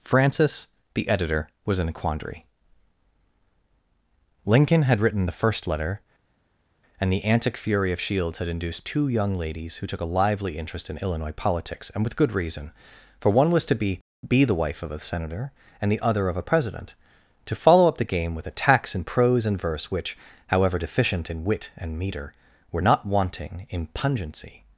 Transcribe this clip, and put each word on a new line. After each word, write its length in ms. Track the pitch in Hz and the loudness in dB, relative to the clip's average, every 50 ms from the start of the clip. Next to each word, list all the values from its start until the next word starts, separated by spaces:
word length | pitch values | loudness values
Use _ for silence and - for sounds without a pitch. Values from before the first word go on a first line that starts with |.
Francis, 640 | _ - - 131 131 139 - - 156 143 - - - _ _ _ _ _ _ | _ 2 4 4 4 4 4 4 2 2 2 -4 -8 _ _ _ _ _ _
the 120 | 113 - | -4 0
editor, 400 | - 107 92 90 78 80 78 78 _ _ _ _ | 0 0 0 2 0 0 -2 -2 _ _ _ _
was 140 | - 98 | -2 -2
in 100 | 92 87 | 0 0
a 60 | 82 78 | -2 -4
quandary. 540 | - - 82 76 76 - - - - _ _ _ _ _ _ _ _ _ _ _ _ _ _ _ _ _ _ _ _ _ _ _ _ _ _ _ _ _ _ _ _ _ _ _ _ _ _ _ _ _ | -2 -2 -2 -2 -2 -6 -10 -12 -12 _ _ _ _ _ _ _ _ _ _ _ _ _ _ _ _ _ _ _ _ _ _ _ _ _ _ _ _ _ _ _ _ _ _ _ _ _ _ _ _ _
Lincoln 340 | 95 107 135 147 - 165 165 | 4 6 6 6 6 4 4
had 180 | 147 127 127 101 | 6 4 4 4
written 280 | 110 110 98 101 92 | 2 0 2 2 0
the 60 | 87 | 0
first 360 | - - - 110 104 - - | 0 0 0 0 0 0 -2
letter, 340 | 90 80 76 76 85 98 - _ _ _ _ _ _ _ _ _ _ _ _ _ _ _ _ _ _ _ - | -2 -2 -2 -2 -4 -4 -6 _ _ _ _ _ _ _ _ _ _ _ _ _ _ _ _ _ _ _ -2
and 120 | 98 92 | 0 0
the 120 | 95 85 - | 0 0 2
antic 320 | 107 113 117 - 123 - | 2 2 2 2 0 -4
fury 360 | - - 107 104 101 98 92 | -4 -4 -2 0 0 0 0
of 80 | 87 - | -2 -4
Shields 400 | - - 104 95 87 85 - - | -4 -2 -2 -2 -2 -2 -4 -4
had 80 | 90 | -6
induced 360 | 85 85 85 85 85 82 - _ | -4 -4 -4 -4 -6 -6 -8 _
two 240 | - - 147 147 | -4 -2 -2 0
young 300 | 139 120 110 101 101 95 | 0 0 0 0 0 -2
ladies 380 | 90 82 80 78 80 80 82 - | -2 -4 -6 -6 -8 -8 -8 -8
who 100 | - 101 | -8 -6
took 160 | 92 - - | -8 -6 -6
a 100 | - 82 | -4 -2
lively 460 | 87 92 98 104 107 98 101 92 76 | 0 2 2 2 0 -2 -4 -6 -6
interest 320 | 80 80 80 - 85 - - | -6 -10 -8 -8 -10 -8 -8
in 80 | 113 | -8
Illinois 340 | 120 - 95 85 80 80 76 | -6 -4 -4 -4 -2 -4 -6
politics 600 | 76 - - 104 90 85 - - - - - - | -8 -4 -2 -2 -2 0 -4 -6 -8 -6 -8 -6
and 120 | - 104 110 | -2 -2 -2
with 120 | 120 - | -2 2
good 160 | - 156 120 | 0 0 2
reason, 400 | 107 98 85 80 - - 71 73 - _ - - - - - _ _ _ | 2 -4 -4 -4 -6 -8 -10 -14 -16 _ -20 -20 -20 -20 -20 _ _ _
for 100 | - 104 | 2 4
one 220 | 101 120 147 170 | 4 4 4 4
was 120 | 175 165 - | 2 0 2
to 100 | - 131 | 0 0
be 260 | 113 110 98 92 - _ _ _ _ - | 0 0 -2 -2 -4 _ _ _ _ -4
be 160 | - 123 131 139 | 0 4 4 4
the 120 | 120 98 | 4 4
wife 260 | 80 80 73 73 - | 0 0 -2 -4 -8
of 100 | - 76 | -10 -10
a 60 | 76 | -8
Senator 540 | 76 - - - 85 82 78 80 95 131 143 _ _ _ - _ _ | -8 -6 -6 -6 -4 -6 -6 -6 -8 -8 -10 _ _ _ -20 _ _
and 120 | 104 104 | 0 0
the 80 | 104 - | 0 2
other 280 | - 117 107 104 98 | 2 0 0 2 0
of 80 | 92 85 | 0 -2
a 60 | 90 | -4
President 540 | - - 160 165 131 107 92 - - - - _ _ _ _ _ _ _ _ _ _ | -2 0 0 0 0 -2 -8 -10 -14 -14 -18 _ _ _ _ _ _ _ _ _ _
to 80 | - 110 | -8 -8
follow 340 | - - 160 170 185 180 | 4 6 8 8 8 8
up 120 | 165 - - | 6 4 0
the 40 | 113 | -2
game 300 | - - 87 82 82 82 | 0 0 -2 0 -2 -4
with 140 | 80 - | -6 -8
attacks 480 | 80 - - - - 85 - - - - | -8 -8 0 4 4 4 4 2 -2 -4
in 80 | 95 82 | -4 -6
prose 420 | - - 127 123 123 127 123 107 | -2 2 4 4 4 4 2 2
and 160 | 110 101 90 | 0 -2 0
verse 300 | - 85 78 78 - - | -2 -2 -4 -4 -4 -4
which, 260 | 98 85 - - - - - - - _ _ | -4 -4 -4 -6 -12 -12 -20 -20 -20 _ _
however 320 | - 92 90 95 92 87 85 | 0 2 4 4 4 2 -2
deficient 500 | 85 - - - 120 - - 87 80 - | -4 -2 0 0 0 2 0 -2 -4 -4
in 140 | 82 80 80 | -6 -4 -2
wit 260 | 95 107 107 - - _ | -2 -2 -2 -4 -14 _
and 220 | - 95 82 78 80 | -10 -8 -6 -4 -4
meter, 340 | 90 98 98 73 71 73 _ _ _ _ _ _ _ _ | -4 -4 -4 -6 -10 -12 _ _ _ _ _ _ _ _
were 100 | - 85 | -4 2
not 260 | 87 107 139 - - | 4 4 4 2 0
wanting 600 | 101 98 101 95 92 - - 80 - 90 90 92 _ | 0 0 2 2 0 -4 -8 -10 -10 -10 -12 -10 _
in 180 | - 87 82 - | -6 -6 -6 -6
pungency. 760 | _ - - 139 143 110 90 78 - - - - - - _ _ _ | _ -4 -2 -2 -2 -2 -4 -6 -8 -10 -10 -12 -18 -20 _ _ _